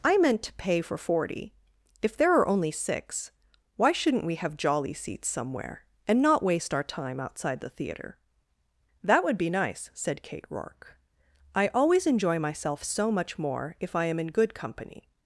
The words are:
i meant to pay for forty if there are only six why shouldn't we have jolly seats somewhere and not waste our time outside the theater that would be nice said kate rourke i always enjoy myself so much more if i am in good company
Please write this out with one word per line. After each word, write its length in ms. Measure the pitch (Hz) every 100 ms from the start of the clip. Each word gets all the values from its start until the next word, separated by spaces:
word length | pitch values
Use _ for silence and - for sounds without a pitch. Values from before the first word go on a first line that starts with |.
i 140 | 302 392
meant 240 | 320 220
to 100 | -
pay 280 | - 190 170
for 160 | - -
forty 560 | - 170 - - - _ _ _ _ _
if 160 | 220 -
there 160 | 320
are 140 | 330 -
only 240 | 196 160
six 600 | - - - - - - _ _ _ _
why 160 | - 247
shouldn't 340 | 349 330 262
we 80 | 165
have 240 | 165 165 151
jolly 360 | 151 147 139
seats 340 | - - 98 -
somewhere 580 | - 123 127 - - _ _ -
and 160 | 233
not 180 | 302 311
waste 320 | 190 170 -
our 100 | 143
time 360 | 143 - 135 131
outside 420 | 131 - 156 135
the 80 | -
theater 480 | - 135 - - - _ _ _ _ _ _ _ _
that 200 | 185 285
would 140 | 359 196
be 140 | 170
nice 400 | 185 147 - -
said 300 | - - -
kate 220 | - - -
rourke 480 | - - _ - _ _ _ _ _ -
i 140 | 202 202
always 400 | 247 302 359 349
enjoy 320 | 240 180 165
myself 440 | 151 151 156 147
so 280 | - - 226
much 260 | 202 170 -
more 380 | 147 127 139 -
if 160 | 180
i 100 | 170
am 140 | 165 165
in 100 | 165
good 260 | 220 220
company 520 | - 113 - - - _ _